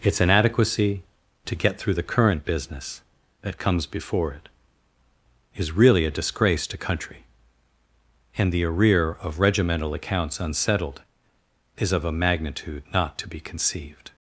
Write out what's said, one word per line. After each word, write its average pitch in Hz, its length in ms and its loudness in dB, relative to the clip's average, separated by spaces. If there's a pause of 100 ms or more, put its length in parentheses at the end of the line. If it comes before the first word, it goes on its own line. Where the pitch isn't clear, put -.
Its - 180 2
inadequacy 101 840 2 (420)
to - 100 -6
get 98 220 0
through - 160 -2
the 85 100 -2
current 101 420 2
business 71 560 -6 (400)
that 95 160 -6
comes 87 280 0
before 90 460 -4
it 71 160 -18 (1080)
is 80 180 -4
really 98 320 6
a 78 60 -2
disgrace 87 560 0
to - 100 -12
country, - 480 -6 (1120)
and 92 160 2
the 87 100 0
arrear 85 580 4
of 80 180 -6
regimental 87 540 2
accounts 82 460 -4
unsettled 82 600 -2 (760)
is 90 140 -2
of 82 140 0
a 80 80 -2
magnitude 80 800 -2
not 85 240 -2
to - 100 -12
be 80 140 -12
conceived. - 680 -8 (160)